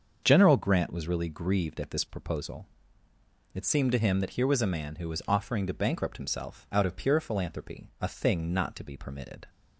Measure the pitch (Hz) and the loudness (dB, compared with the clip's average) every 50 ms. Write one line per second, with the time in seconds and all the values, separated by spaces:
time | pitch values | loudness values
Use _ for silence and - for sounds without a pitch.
0 | _ _ _ _ _ - 135 175 202 175 143 107 - 101 98 90 85 - - 87 | _ _ _ _ _ 6 6 8 8 8 6 6 4 4 4 4 4 2 -2 -4
1 | 76 82 87 85 85 82 78 - 85 90 98 95 85 78 - - 73 - - - | -2 0 0 0 0 -4 -4 -4 -2 0 2 2 0 -2 -4 -6 -6 -4 -4 -6
2 | - _ - - - - 80 76 71 - 65 73 92 - _ _ _ _ _ _ | -6 _ -8 -10 -4 -4 -4 -4 -4 -6 -10 -12 -12 -16 _ _ _ _ _ _
3 | _ _ _ _ _ _ _ _ _ _ _ 95 - - - 147 135 127 117 113 | _ _ _ _ _ _ _ _ _ _ _ -8 -4 0 0 2 2 2 2 2
4 | 110 101 92 95 95 - - - 123 135 143 120 120 98 90 80 76 73 76 82 | 2 4 2 2 0 -2 0 0 2 2 2 2 2 0 0 -2 -4 -6 -6 -6
5 | 85 82 80 82 - - 98 101 - - 120 104 98 90 85 - 98 113 160 - | -4 -4 -4 -6 -2 0 0 0 0 -2 -2 -2 -2 -2 -2 0 0 -2 0 -2
6 | - - - - 69 - - 62 69 - - - - _ - 104 98 92 - - | -4 -6 -4 -8 -8 -6 -6 -6 -6 -10 -12 -16 -14 _ 0 2 2 2 -2 -2
7 | - 135 143 160 - - 110 98 90 85 - - - - - - - - _ _ | 0 2 2 2 0 0 -2 -2 -2 -2 -4 -8 -10 -10 -12 -14 -14 -20 _ _
8 | 95 92 - - - 131 98 85 80 82 87 92 85 - - - - 71 69 - | -4 -4 -4 0 0 0 2 2 0 0 0 0 -2 -2 -6 -10 -10 -10 -10 -10
9 | - - 69 69 67 - - - - - _ _ _ _ _ | -10 -10 -8 -8 -10 -10 -12 -14 -16 -20 _ _ _ _ _